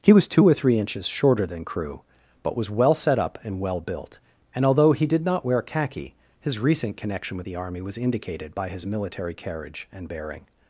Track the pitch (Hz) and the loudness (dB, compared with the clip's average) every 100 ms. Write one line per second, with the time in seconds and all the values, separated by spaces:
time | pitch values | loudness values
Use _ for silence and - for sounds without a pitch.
0 | - 208 - - 180 143 131 113 101 101 | 10 8 8 6 6 6 4 2 0 -4
1 | - - 139 117 90 85 82 95 76 69 | -6 2 4 4 0 -6 -8 -6 -6 -10
2 | _ _ _ _ - 120 104 104 127 156 | _ _ _ _ -6 -4 -4 2 4 4
3 | - 127 85 - 110 95 95 90 85 80 | 2 0 -2 -6 -8 -6 -4 -4 -6 -10
4 | - - _ _ _ 127 135 135 156 139 | -12 -20 _ _ _ 0 2 4 4 4
5 | 151 160 175 160 123 123 - 156 147 - | 0 0 0 -2 0 -2 -2 -4 -4 -6
6 | 69 _ _ _ 147 113 127 160 110 - | -14 _ _ _ -6 -2 0 0 -2 -6
7 | 107 95 - 95 90 87 90 90 95 110 | -6 -6 -8 -8 -8 -8 -6 -8 -8 -4
8 | 123 117 - 80 80 101 92 92 92 107 | -2 -2 -6 -8 -8 -6 -6 -6 -6 -4
9 | 101 - 87 85 - 80 76 78 - 95 | -6 -6 -8 -8 -8 -10 -10 -14 -16 -14
10 | 85 82 78 71 - _ | -10 -8 -8 -12 -16 _